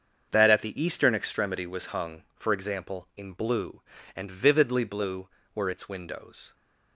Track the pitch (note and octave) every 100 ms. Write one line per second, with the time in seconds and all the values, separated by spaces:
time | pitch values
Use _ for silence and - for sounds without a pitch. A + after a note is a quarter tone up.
0 | _ _ _ G#2+ A2 G#2+ A2 - E3+ -
1 | C3 A2 - - G2+ F#2 F2+ F#2 - G2
2 | E2 E2 _ _ A2 G2+ G2+ G2 - F#2
3 | - - G2 F2 A2+ A#2 F2+ - _ -
4 | - - F#2+ F#2 C3 C#3+ C3 B2 A2 G#2
5 | G2+ F#2+ F#2 _ _ - F#2+ F2+ - F#2+
6 | F2 - - - - _ _ _ _